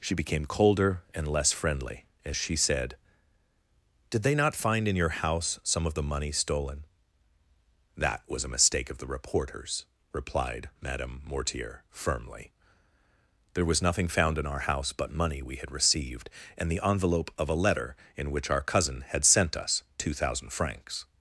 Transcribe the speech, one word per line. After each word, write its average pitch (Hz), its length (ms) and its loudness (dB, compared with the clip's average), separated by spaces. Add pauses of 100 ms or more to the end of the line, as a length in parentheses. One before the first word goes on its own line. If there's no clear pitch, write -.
She - 140 -2
became 78 320 0
colder 98 560 4 (100)
and 78 140 -4
less 73 240 2
friendly, 65 540 -2 (200)
as 73 100 -4
she - 220 -2
said:" 67 400 0 (1120)
Did 110 140 0
they 139 100 6
not 147 220 4
find 110 320 2
in 101 80 4
your 85 240 2
house 85 420 0
some - 240 0
of 80 80 0
the 76 160 -2
money 73 220 -2
stolen?"." 71 540 -2 (1120)
That 64 280 0
was 64 200 -4
a 62 100 -6
mistake 64 340 4
of 64 100 -8
the 65 80 -8
reporters," - 800 -4 (260)
replied 62 560 -4 (100)
Madame 64 460 -6
Mortier, 62 640 -6
firmly." - 640 -6 (1000)
There 87 100 4
was 80 160 4
nothing 87 260 2
found 80 300 2
in 73 80 -2
our 71 240 -4
house 69 240 -2
but 71 220 -4
money 78 260 0
we 65 140 -8
had - 160 -10
received, 71 580 0 (300)
and 85 120 0
the 87 120 0
envelope 92 560 2
of 78 100 0
a 80 140 2
letter 73 340 0 (180)
in 71 160 -4
which 71 200 -2
our 69 100 2
cousin 71 400 0
had 71 240 -2
sent 90 320 6
us - 260 -2 (140)
two 78 160 -2
thousand 65 380 -4
francs." - 560 -6 (140)